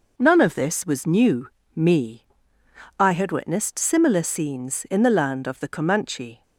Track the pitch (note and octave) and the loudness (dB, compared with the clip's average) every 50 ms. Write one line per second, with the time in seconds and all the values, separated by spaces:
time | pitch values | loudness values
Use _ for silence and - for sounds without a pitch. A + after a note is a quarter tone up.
0 | _ _ _ - B3+ D4+ F4 E4+ C4 F3+ - - C3 D#3 - - - E3+ C#3+ B2+ | _ _ _ 2 4 6 6 6 6 4 2 -2 -4 -4 -4 -6 -4 -4 -4 -2
1 | - - E3 G#3 B3+ A#3 C#3+ A#2+ B2+ - _ _ _ _ _ D#3+ D#3+ E3 F3 D#3 | 0 0 2 4 4 4 2 0 -6 -12 _ _ _ _ _ 0 2 2 2 2
2 | A#2+ A2 A#2 A#2+ _ _ _ _ _ _ _ _ _ _ _ - - - _ - | 0 -4 -10 -20 _ _ _ _ _ _ _ _ _ _ _ -20 -20 -20 _ 2
3 | G3 F#3+ F3 D#3 G3 F#3 - - - - E3 G#3 - - _ - - - - E4 | 2 2 2 0 -2 -4 -4 -6 -4 -4 -4 -4 -4 -6 _ -6 -4 0 2 2
4 | E4 D4 G#3 F3 E3 - - - D#3 D3 C#3 B2+ B2+ C3 - - - - F#3+ G3 | 2 4 2 0 -2 -4 -6 -4 -6 -6 -6 -8 -8 -8 -8 -10 -6 -4 0 2
5 | A#3 B3+ A3 F3+ C#3+ C3+ C3+ C3 C3 C3+ C3 - - C#3 - - D3+ E3 G3 G#3+ | 2 4 2 2 0 0 -4 -6 -6 -8 -8 -8 -10 -10 -6 -4 -2 0 0 -2
6 | - - - - B2+ A#2 A2+ _ _ _ _ | -2 -6 -10 -12 -12 -14 -16 _ _ _ _